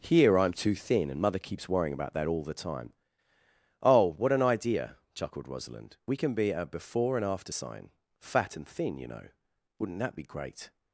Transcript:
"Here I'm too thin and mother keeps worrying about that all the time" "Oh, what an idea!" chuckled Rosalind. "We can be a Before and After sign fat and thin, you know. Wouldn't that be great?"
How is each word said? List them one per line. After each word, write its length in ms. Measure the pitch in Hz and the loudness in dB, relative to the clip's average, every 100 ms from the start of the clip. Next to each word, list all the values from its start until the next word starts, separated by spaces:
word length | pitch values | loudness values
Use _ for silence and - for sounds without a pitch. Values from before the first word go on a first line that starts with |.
"Here 360 | - 165 127 92 | 6 8 8 8
I'm 140 | 95 | 4
too 240 | - 107 | 2 0
thin 340 | 95 - 120 73 | 0 0 0 2
and 120 | 69 | 0
mother 180 | 101 95 | 0 0
keeps 300 | - 98 - | -8 -10 -2
worrying 240 | 92 80 | 0 0
about 200 | 69 73 | -2 -4
that 140 | 78 76 | -2 -2
all 160 | 82 | -2
the 100 | 76 | -4
time" 380 | 78 87 69 58 _ _ _ _ _ _ _ _ _ | -8 -6 -8 -10 _ _ _ _ _ _ _ _ _
"Oh, 300 | 127 127 92 | 6 6 4
what 220 | 78 127 | 2 0
an 80 | 135 | 2
idea!" 560 | 127 117 117 98 58 - _ | 2 2 0 -2 -4 -12 _
chuckled 340 | - 78 73 64 | -10 -8 -8 -10
Rosalind. 500 | 65 64 58 55 - | -10 -10 -14 -16 -14
"We 120 | - | -6
can 180 | 135 151 | -2 -2
be 180 | 110 104 | 0 0
a 140 | 82 | 0
Before 520 | 87 82 - 120 123 127 | -4 -8 -4 -2 0 0
and 80 | |
After 280 | 101 95 - | -2 -4 -6
sign 400 | - 62 53 - _ _ _ | -10 -10 -12 -16 _ _ _
fat 360 | - 127 101 | 0 0 0
and 120 | 80 73 | -8 -10
thin, 300 | - 156 69 | -6 -4 -4
you 100 | 60 | -10
know. 220 | 57 50 _ _ _ _ _ | -12 -14 _ _ _ _ _
Wouldn't 200 | 101 90 | -6 -4
that 160 | 120 | -6
be 100 | - | -6
great?" 460 | 73 - 67 - - _ _ | -12 -10 -10 -12 -20 _ _